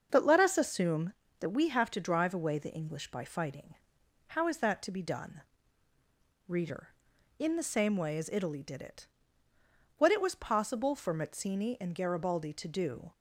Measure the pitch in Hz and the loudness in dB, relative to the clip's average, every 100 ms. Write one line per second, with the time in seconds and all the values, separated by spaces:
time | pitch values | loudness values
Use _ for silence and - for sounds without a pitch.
0 | _ 269 262 330 381 349 277 - 175 156 | _ 4 8 8 8 4 0 2 2 2
1 | 170 - _ _ 160 226 320 254 233 208 | -2 -8 _ _ -2 0 2 2 0 -2
2 | 175 170 180 185 160 151 - 160 156 147 | 0 2 2 0 -2 -2 -4 -8 -8 -8
3 | - 127 135 - 156 139 - - _ _ | -8 -10 -6 -4 -4 -6 -18 -20 _ _
4 | _ _ _ 320 339 302 220 190 - 185 | _ _ _ 0 0 2 0 0 -4 -6
5 | 160 131 - 151 - _ _ _ _ _ | -4 -6 -6 -14 -20 _ _ _ _ _
6 | _ _ _ _ - 175 160 - - _ | _ _ _ _ -4 -2 -2 -6 -12 _
7 | _ _ _ _ 311 330 - 226 208 202 | _ _ _ _ 0 0 0 2 2 2
8 | 156 156 156 208 180 147 - 131 - - | 0 -2 -2 -2 -2 -6 -8 -10 -12 -16
9 | - _ _ _ _ _ _ _ _ _ | -20 _ _ _ _ _ _ _ _ _
10 | 311 415 381 - - 214 214 233 269 285 | 6 6 0 -4 0 0 0 -2 -2 -2
11 | - 160 147 - 196 190 220 254 180 170 | -2 -2 -4 -6 -4 -2 -4 -4 -6 -4
12 | 180 175 180 175 151 151 165 175 165 117 | -2 0 0 -2 -4 -8 -6 -2 -2 -4
13 | - _ | -14 _